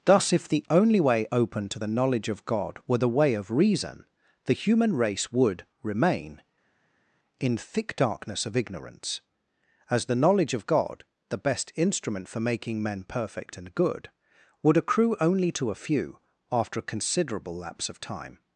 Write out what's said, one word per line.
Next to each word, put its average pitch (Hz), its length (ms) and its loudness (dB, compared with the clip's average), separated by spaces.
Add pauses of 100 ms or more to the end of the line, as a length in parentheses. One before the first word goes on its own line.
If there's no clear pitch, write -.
Thus 190 280 6
if 170 140 0
the - 220 0
only 214 300 6
way 120 320 2
open 113 380 0
to - 100 -8
the 107 120 -4
knowledge 120 400 0
of 104 160 -6
God 95 420 -4
were 123 120 2
the 120 100 4
way 131 260 4
of 104 160 -6
reason, 135 540 0 (400)
the 131 80 2
human 226 420 2
race 110 380 -2
would 117 320 2 (180)
(remain) 101 580 -2 (1000)
in 123 180 0
thick - 380 -8
darkness 107 500 -4
of 104 100 -8
ignorance: 76 680 -6 (680)
as 120 160 2
the 123 160 0
knowledge 180 320 4
of 113 160 -6
God, 135 380 -2 (240)
the 117 80 -4
best - 400 -4
instrument 117 500 -2
for - 140 -6
making 113 420 -4
men 101 220 -4
perfect - 520 -8
and 90 160 -14
good, - 360 -2 (520)
would 151 160 6
accrue 226 440 2
only 175 320 2
to 120 180 -2
a 98 80 -6
few 101 440 -4 (300)
after 117 280 0
a - 120 -8
considerable 104 640 -4
lapse 87 360 -10
of - 100 -16
time. 67 380 -12 (160)